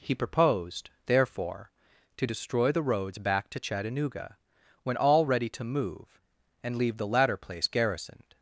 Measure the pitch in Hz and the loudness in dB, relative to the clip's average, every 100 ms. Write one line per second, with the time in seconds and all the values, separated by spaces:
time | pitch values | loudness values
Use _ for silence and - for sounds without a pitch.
0 | - 131 117 - 165 104 87 - - _ | -4 -4 -2 4 4 4 -4 -12 -16 _
1 | - 127 131 - 87 92 95 _ _ _ | 2 2 2 -2 -6 -8 -16 _ _ _
2 | _ - 120 113 - 120 123 156 143 104 | _ -6 -4 -4 -2 2 2 2 0 0
3 | 95 95 98 98 - - - 101 107 131 | -2 -4 0 0 -2 -10 -6 -4 -4 -2
4 | 147 - 95 - _ _ _ _ 127 123 | -4 -4 -12 -14 _ _ _ _ -4 2
5 | 143 151 143 123 117 - 117 143 101 - | 6 6 4 2 0 -4 -4 -2 -4 -6
6 | - _ _ _ _ _ 123 120 120 113 | -16 _ _ _ _ _ -6 0 0 0
7 | 104 117 131 101 - 85 - 120 113 87 | 0 4 4 2 -6 -6 -2 0 0 -2
8 | - - - _ | -10 -18 -20 _